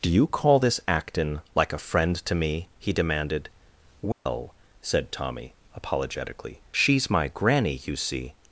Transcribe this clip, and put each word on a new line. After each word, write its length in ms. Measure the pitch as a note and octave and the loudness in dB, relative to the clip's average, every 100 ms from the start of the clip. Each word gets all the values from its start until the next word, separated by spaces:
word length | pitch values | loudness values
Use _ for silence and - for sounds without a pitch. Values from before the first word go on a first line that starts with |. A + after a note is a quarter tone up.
'Do 80 | F#2 | 4
you 160 | F2 | 4
call 320 | D3+ - D3 C#3 | 4 2 4 6
this 220 | B2+ - - | 4 0 0
actin' 540 | E2 - - D2+ D2+ - - | 0 0 -2 -2 -4 -2 0
like 180 | D#2+ | 0
a 40 | D#2 | -2
friend 380 | - F2+ E2 F2 | 0 2 2 0
to 120 | - F2 | -2 0
me?' 320 | D#2 D#2 F2+ _ | 0 -2 -8 _
he 140 | - | -2
demanded. 580 | E2 E2 D2+ D2+ D2+ - - - _ - - | 0 0 0 -2 -4 -6 -20 -20 _ -20 -8
'Well,' 540 | G2 - - A#1+ - _ - _ | -6 -4 -4 -4 -8 _ -20 _
said 300 | - D#2 C2 | -2 -2 -2
Tommy, 440 | - C2+ A#1+ B1 _ _ | -8 -6 -6 -12 _ _
apologetically, 880 | - - C#2+ C2+ C#2 B1+ - - - - | -14 -4 -2 -2 -6 -8 -10 -12 -14 -8
'she's 400 | - - C3+ - | -2 2 2 2
my 160 | F2+ D2 | 0 0
granny, 540 | - G#2+ C#3+ F#2 C2+ | 0 2 2 2 -2
you 140 | - C#2+ | -6 -6
see.' 380 | - C2 B1+ - _ | -4 -6 -8 -14 _